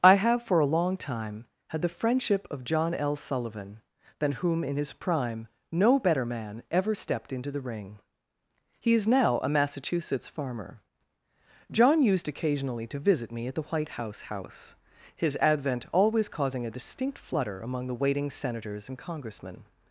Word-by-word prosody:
I 185 Hz, +1 st, +13 dB
have 235 Hz, +4 st, +3 dB
for 205 Hz, -7 st, +2 dB
a 145 Hz, -3 st, +4 dB
long 175 Hz, +3 st, +2 dB
time 110 Hz, -, -6 dB, 0.2 s
had 160 Hz, +1 st, -4 dB
the 175 Hz, 0 st, 0 dB
friendship 225 Hz, 0 st, +1 dB
of 135 Hz, -4 st, -7 dB
John 160 Hz, +4 st, +1 dB
L. 145 Hz, -1 st, 0 dB
Sullivan, 110 Hz, -7 st, -6 dB, 0.4 s
than 145 Hz, -3 st, 0 dB
whom 165 Hz, -2 st, +1 dB
in 140 Hz, +1 st, -2 dB
his 145 Hz, -1 st, -2 dB
prime 120 Hz, -10 st, -2 dB, 0.2 s
no 210 Hz, +11 st, +6 dB
better 165 Hz, -, +3 dB
man 115 Hz, -2 st, -6 dB
ever 190 Hz, +5 st, +2 dB
stepped 130 Hz, -, -3 dB
into 130 Hz, +2 st, -4 dB
the 145 Hz, 0 st, -4 dB
ring. 105 Hz, -5 st, -8 dB, 0.8 s
He 230 Hz, -, +3 dB
is 220 Hz, -2 st, +3 dB
now 250 Hz, -, +5 dB
a 130 Hz, -, -1 dB
Massachusetts 145 Hz, 0 st, 0 dB
farmer. 125 Hz, -, -7 dB, 0.9 s
John 275 Hz, +8 st, +7 dB
used 190 Hz, -, +4 dB
occasionally 135 Hz, -6 st, -2 dB
to 140 Hz, +4 st, -6 dB
visit 140 Hz, -, +2 dB
me 115 Hz, +1 st, -4 dB
at 130 Hz, -, -8 dB
the 160 Hz, -, -2 dB
White 155 Hz, 0 st, -2 dB
House 115 Hz, -3 st, -7 dB
House, -, -, -9 dB, 0.4 s
his 155 Hz, -4 st, +1 dB
advent 140 Hz, -5 st, +2 dB
always 215 Hz, +3 st, +4 dB
causing 135 Hz, -5 st, -2 dB
a 115 Hz, -, -7 dB
distinct 260 Hz, -, -4 dB
flutter 105 Hz, -11 st, -3 dB
among 125 Hz, +1 st, -4 dB
the 125 Hz, -, -3 dB
waiting 140 Hz, +2 st, +1 dB
Senators 115 Hz, -4 st, -5 dB
and 130 Hz, -, -8 dB
Congressmen. 125 Hz, -, -9 dB
145 Hz, 170 wpm, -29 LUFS, 120-175 Hz, 0.9 s, I